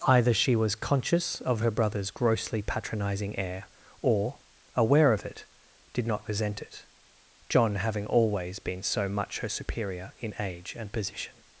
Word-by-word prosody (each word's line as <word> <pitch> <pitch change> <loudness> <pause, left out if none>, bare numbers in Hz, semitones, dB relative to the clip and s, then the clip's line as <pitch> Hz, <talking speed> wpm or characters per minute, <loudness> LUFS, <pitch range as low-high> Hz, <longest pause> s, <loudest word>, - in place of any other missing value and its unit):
Either 125 -2 +7
she 120 +3 +4
was 110 -2 +2
conscious 145 +9 +1
of 125 -3 0
her 115 +1 +2
brother's 105 -3 0
grossly 110 -1 +1
patronising 100 0 -3
air, 95 0 -4 0.4
or, 110 +6 +1 0.4
aware 135 +3 +7
of 105 - -2
it, - - -10 0.5
did 125 -2 -1
not 105 -2 -2
resent 105 0 -2
it, - - -13 0.6
John 110 -3 +4
having 105 +1 -2
always 100 -6 +2
been 90 0 -5
so 100 0 +1
much 100 0 -3
her - - -4
superior 95 -4 -5
in 110 -4 -6
age 90 -3 -5
and 110 -3 -8
position. 110 -3 -4
105 Hz, 155 wpm, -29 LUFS, 100-115 Hz, 0.6 s, Either